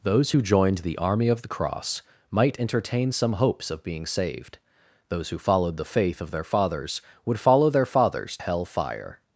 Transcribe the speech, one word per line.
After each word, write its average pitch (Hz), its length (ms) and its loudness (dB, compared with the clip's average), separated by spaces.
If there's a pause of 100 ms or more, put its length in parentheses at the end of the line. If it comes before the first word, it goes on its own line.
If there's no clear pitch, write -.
Those 110 280 2
who 143 120 4
joined 95 380 4
the 85 180 -4
army 104 300 2
of 117 140 2
the 107 60 -16
cross - 540 -6 (300)
might 123 280 2
entertain 123 520 -2
some 117 220 -2
hopes 113 360 0
of 80 140 -8
being 80 220 -8
saved; 80 520 -6 (520)
those 85 200 -6
who 85 80 -6
followed 87 400 2
the 78 80 -8
faith 92 360 0
of 76 100 -10
their 80 120 -6
fathers 82 580 -2 (240)
would 117 140 -2
follow 139 300 6
their 135 160 2
fathers 107 520 0
hell 87 280 -4
fire. 55 560 -8 (140)